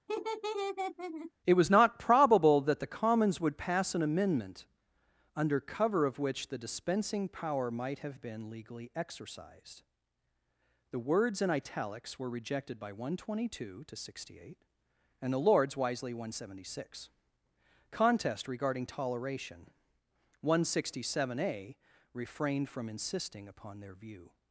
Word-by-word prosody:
It 180 Hz, -, +8 dB
was 175 Hz, -3 st, +6 dB
not 230 Hz, +3 st, +8 dB
probable 220 Hz, -, +8 dB
that 145 Hz, +1 st, +1 dB
the -, -, -6 dB
Commons 220 Hz, -5 st, +2 dB
would 150 Hz, -3 st, 0 dB
pass 185 Hz, +1 st, 0 dB
an 175 Hz, -, +1 dB
amendment 150 Hz, -, 0 dB, 0.7 s
under 150 Hz, -2 st, +1 dB
cover 210 Hz, -1 st, +1 dB
of 135 Hz, -1 st, -3 dB
which 135 Hz, -2 st, -2 dB
the 135 Hz, -, -7 dB
dispensing 195 Hz, -, -3 dB
power 145 Hz, -8 st, -3 dB
might 125 Hz, +4 st, -5 dB
have 145 Hz, -2 st, -10 dB
been 110 Hz, -2 st, -10 dB
legally 115 Hz, +2 st, -13 dB
exercised. 170 Hz, +1 st, -11 dB, 1.1 s
The 125 Hz, -, -4 dB
words 195 Hz, -, +1 dB
in 195 Hz, -, +2 dB
italics 120 Hz, -7 st, -4 dB
were 130 Hz, -2 st, -6 dB
rejected 120 Hz, +1 st, -6 dB
by 105 Hz, -2 st, -10 dB
one 125 Hz, -, -6 dB
hundred 180 Hz, -, -7 dB
twenty 220 Hz, +2 st, -5 dB
two 95 Hz, -2 st, -14 dB
to -, -, -16 dB
sixty -, -, -10 dB
eight -, -, -19 dB, 0.6 s
and 130 Hz, 0 st, -2 dB
the 130 Hz, -, 0 dB
Lords 140 Hz, -6 st, +5 dB
wisely 125 Hz, -1 st, -3 dB
one 115 Hz, -1 st, -8 dB
hundred 110 Hz, -, -8 dB
seventy 95 Hz, -5 st, -10 dB
six 65 Hz, +1 st, -14 dB, 0.8 s
Contest 230 Hz, -, +2 dB
regarding 130 Hz, 0 st, -3 dB
Toleration. 125 Hz, -9 st, -6 dB, 0.7 s
one 165 Hz, +4 st, +3 dB
sixty 160 Hz, -5 st, -2 dB
seven 130 Hz, +2 st, -2 dB
a 105 Hz, -, -4 dB, 0.4 s
refrained 140 Hz, +3 st, -3 dB
from 120 Hz, -4 st, -8 dB
insisting 110 Hz, -, -6 dB
upon 100 Hz, +1 st, -16 dB
their 100 Hz, -2 st, -16 dB
view. 100 Hz, -4 st, -17 dB
135 Hz, 140 wpm, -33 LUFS, 115-175 Hz, 1.1 s, It